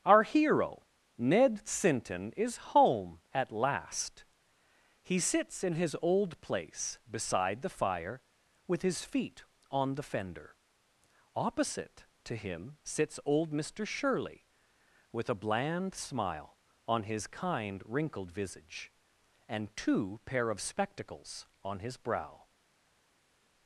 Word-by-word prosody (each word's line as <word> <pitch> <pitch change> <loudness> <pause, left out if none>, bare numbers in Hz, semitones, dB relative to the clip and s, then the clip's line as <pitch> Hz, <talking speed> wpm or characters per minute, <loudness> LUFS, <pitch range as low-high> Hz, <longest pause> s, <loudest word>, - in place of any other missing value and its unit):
Our 210 +4 +11
hero, 305 +7 +4 0.3
Ned 230 -6 +5
Sinton, 110 - +1
is 235 +6 -3
home 110 - +6
at - - +1
last. - - -1 0.8
He 185 0 +1
sits 310 - +2
in 185 -2 +2
his 165 -2 0
old 180 0 +2
place - - -3
beside 95 +5 0
the 190 - -3
fire, 90 - -2 0.4
with 175 -2 0
his 185 -2 0
feet 270 -4 -3 0.3
on 135 0 +1
the 145 +2 -5
fender. 90 -8 -7 0.8
Opposite - - -2 0.2
to - - -6
him 105 - -8
sits 155 0 -1
old 150 +2 +3
Mister 155 +8 -3
Shirley, 265 +4 -1 0.6
with 115 0 -4
a - - +2
bland 145 - 0
smile - - -4 0.3
on 115 -1 +2
his 110 0 -4
kind, 150 - -3
wrinkled 115 - -3
visage, 95 +1 -8 0.6
and 105 0 -5
two 110 - +1
pair 125 -3 +1
of 105 -4 -3
spectacles 200 - -5 0.2
on 100 0 -6
his 125 +5 -8
brow. - - -4
140 Hz, 120 wpm, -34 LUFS, -, 0.8 s, Our